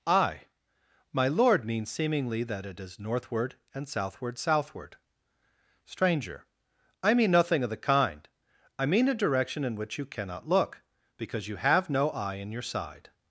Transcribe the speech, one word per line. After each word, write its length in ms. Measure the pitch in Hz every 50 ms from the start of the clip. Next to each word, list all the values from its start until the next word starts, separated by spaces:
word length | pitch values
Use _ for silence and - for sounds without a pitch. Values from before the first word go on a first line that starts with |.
| _
I. 340 | 165 180 196 165 98 76 71 - _ _ _ _ _ _ _ _ _ _ _ _ _ -
My 140 | 135 127
Lord 360 | 135 151 190 247 254 214 151 107
means 280 | 110 113 113 110 -
seemingly 500 | - - 156 156 156 147 131 120 113 113 120
that 220 | 117 107 98 92
it 140 | 98 92 90
is 200 | 95 92 - -
Northward 560 | 104 110 117 127 - - 120 110 120 131 - _ _ _ -
and 140 | 139 -
Southward 520 | - - 110 98 95 - - 131 120 120 -
Southward. 560 | - 165 160 151 139 - - 92 73 - - _ _ _ _ _ _ _ _ _ _ _ _ _ _ _ _ _ _
Stranger. 640 | - - - 190 180 170 151 104 92 73 - - _ _ _ _ _ _ _ _ _ _ _ -
I 100 | 202 240
mean 160 | 247 226 196
nothing 340 | 175 175 170 - 175 147 127
of 60 | 107
the 80 | 110
kind. 500 | - - - 139 139 131 95 78 76 - _ _ _ _ _ _ _ _ _ _ -
I 80 | 135
mean 200 | 139 175 226 254
a 60 | 269 262
direction 500 | 208 214 160 139 131 131 - - 151 143
in 120 | 123 113
which 240 | 104 107 - - -
you 60 | 139
cannot 440 | 139 - - 101 92 90 90 - 151
look, 320 | 180 190 131 - - - _ _ _ _ _ _ _
because 300 | _ 113 - - 110 95
you 100 | 101 104
have 300 | 90 - 135 151 185 185
no 220 | - 139 135 143 151
eye 260 | - 131 104 98 98
in 160 | 98 98 104
your 120 | 110 120 123
side. 480 | - - 104 85 78 76 78 - - _ _ _ _